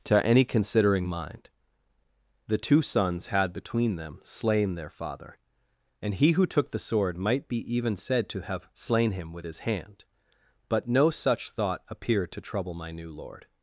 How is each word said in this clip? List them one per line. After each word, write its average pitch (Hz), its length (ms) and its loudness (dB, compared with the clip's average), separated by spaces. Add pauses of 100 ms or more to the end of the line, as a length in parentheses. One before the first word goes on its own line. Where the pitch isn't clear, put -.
To 104 200 4
any 120 180 6
considering 101 640 2
mind, 85 440 -8 (960)
the 107 100 2
two 147 240 4
sons 90 460 0
had 95 260 0
between 117 440 -2
them 80 260 -10
slain 107 500 0
their 80 160 -8
father, - 480 -10 (640)
and 104 140 -2
he 143 160 6
who 175 160 4
took - 240 0
the 110 80 -4
sword 95 380 0
might 107 300 0
be 120 120 -4 (120)
even 120 240 0
said 120 340 -2
to 95 120 -6
have 92 320 -8
slain 117 380 0
him 85 200 -6
with 85 140 -10
his 82 160 -10
hand; 104 460 -6 (640)
but 110 180 0
no 135 240 4
such - 400 -2
thought 95 380 -4
appeared 101 420 -2
to - 100 -10
trouble 92 320 -6
my 82 200 -8
new 82 180 -10
lord. 73 360 -14 (160)